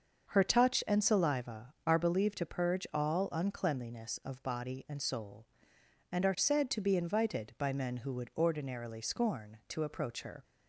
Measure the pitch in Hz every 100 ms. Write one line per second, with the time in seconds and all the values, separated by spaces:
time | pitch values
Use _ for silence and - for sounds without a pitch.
0 | _ _ _ 196 185 240 247 - - 208
1 | - 208 165 131 127 110 117 - - 160
2 | 170 180 208 - 165 - 175 185 - 151
3 | 151 170 196 160 196 - 175 135 120 117
4 | 113 - 139 127 135 123 123 131 - 143
5 | - 123 104 107 - _ _ _ _ _
6 | _ 180 190 185 - 294 269 - 196 185
7 | 170 208 226 120 107 - 143 139 127 123
8 | 131 123 123 - 165 151 135 123 120 113
9 | - - 240 131 107 110 _ - 151 -
10 | 131 - 110 - - _